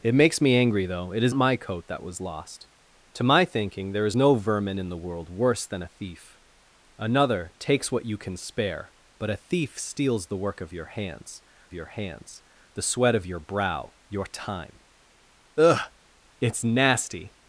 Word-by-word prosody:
It 115 +2 +3
makes 155 +2 +7
me 135 -4 +6
angry 115 -6 +4
though 90 0 -6
it 115 +2 0
is 125 +1 +3
my 130 -1 +4
coat 90 -6 -9
that - - -8
was 90 0 -10
lost. 85 -5 -11 0.5
To 125 - -3
my 145 +8 +8
thinking 100 - -4
there 105 +1 0
is 105 - -1
no 140 +2 +7
vermin 100 -3 -1
in 90 -1 -6
the 90 - -8
world 85 -1 -10
worse 120 +6 +1
than 100 -3 -8
a 85 +1 -11
thief. 90 -5 -14 0.6
Another 115 - +2
takes 140 -2 +1
what 120 -2 -2
you 105 -3 -5
can 95 -3 -9
spare, - - -5 0.3
but 105 - -4
a 105 - -2
thief 165 - -3
steals 125 -10 -1
the 100 - -6
work 100 +1 -5
of 90 -1 -11
your 85 -2 -10
hands 100 -5 -10 0.3
your - - -10
hands, - - -11 0.4
the - - -6
sweat 125 -1 +4
of 105 -5 0
your 90 -2 -8
brow, 100 +4 -3 0.2
your - - -5
time... - - -9 0.8
Ugh, - - +8 0.6
it's 120 -1 0
nasty! 125 +1 +3
105 Hz, 180 wpm, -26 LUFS, 90-125 Hz, 0.8 s, my